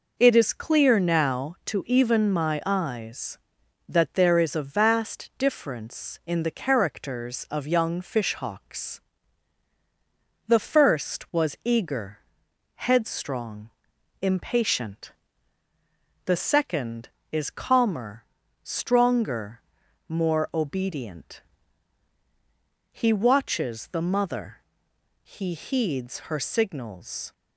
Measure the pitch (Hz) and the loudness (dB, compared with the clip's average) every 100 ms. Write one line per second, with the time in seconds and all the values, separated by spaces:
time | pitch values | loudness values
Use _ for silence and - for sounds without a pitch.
0 | _ _ 247 226 220 - - 311 277 220 | _ _ 6 8 4 -4 0 4 6 4
1 | 175 165 143 127 143 175 - 202 - 247 | 4 2 2 0 -4 -8 -4 -4 2 2
2 | 233 226 208 185 160 151 - 196 156 120 | 4 2 2 2 0 -2 0 -2 -2 -4
3 | 113 135 - - _ _ _ _ - 160 | -8 -10 -12 -14 _ _ _ _ 0 2
4 | 165 - 180 170 165 160 139 208 220 226 | 2 4 4 4 2 -2 -2 2 4 4
5 | 220 - - _ 269 - 151 120 113 - | -2 -10 -18 _ -2 -2 -8 -8 -10 -12
6 | - - - 170 160 - - 269 175 - | -14 -14 -4 -2 -2 -4 0 2 2 -2
7 | - 123 120 123 - 151 139 170 165 175 | -8 -6 -6 -10 -6 -6 0 0 2 -2
8 | - 220 - - 120 95 _ - - - | -2 -2 -2 -4 -6 -8 _ -12 -12 -14
9 | _ _ _ _ _ _ _ _ _ _ | _ _ _ _ _ _ _ _ _ _
10 | _ _ _ _ - 226 - 302 269 156 | _ _ _ _ 2 2 4 4 6 4
11 | - - - 170 160 - 240 233 175 131 | -2 -12 -4 0 0 -2 0 0 0 -6
12 | 98 104 _ _ _ _ _ _ - 254 | -6 -14 _ _ _ _ _ _ 2 2
13 | 220 - - 131 113 104 110 _ _ _ | 2 -10 -6 -4 -6 -10 -14 _ _ _
14 | _ _ 196 185 - 240 220 - 110 98 | _ _ -2 0 0 0 0 -2 -4 -10
15 | - _ _ _ _ _ _ _ _ _ | -20 _ _ _ _ _ _ _ _ _
16 | _ _ - 175 - 285 - 147 117 117 | _ _ -2 -2 2 0 2 -4 -4 -8
17 | - _ _ 156 147 - - 262 233 147 | -12 _ _ -6 -4 -10 0 2 2 -2
18 | 110 113 _ _ _ _ - - - 240 | -8 -12 _ _ _ _ -12 -10 0 2
19 | 247 247 185 117 104 117 _ _ _ _ | 4 2 0 -4 -6 -14 _ _ _ _
20 | _ 160 165 156 156 165 151 190 190 156 | _ 0 2 2 0 -2 -2 -2 -4 -4
21 | 113 85 - - _ _ _ _ _ _ | -8 -12 -16 -20 _ _ _ _ _ _
22 | _ _ _ _ _ _ _ _ _ - | _ _ _ _ _ _ _ _ _ -2
23 | 226 214 233 269 - - 135 110 - 165 | 0 2 4 2 0 -4 -4 -6 -6 -4
24 | 170 196 196 117 90 - _ _ _ _ | -2 -2 -2 -4 -8 -16 _ _ _ _
25 | _ _ _ - 185 165 - 262 214 135 | _ _ _ -8 -6 -6 -4 -2 0 -2
26 | 127 - - 151 - - 220 143 117 92 | -4 -14 -6 -6 -2 0 0 -2 -8 -12
27 | 113 - - _ _ | -12 -12 -12 _ _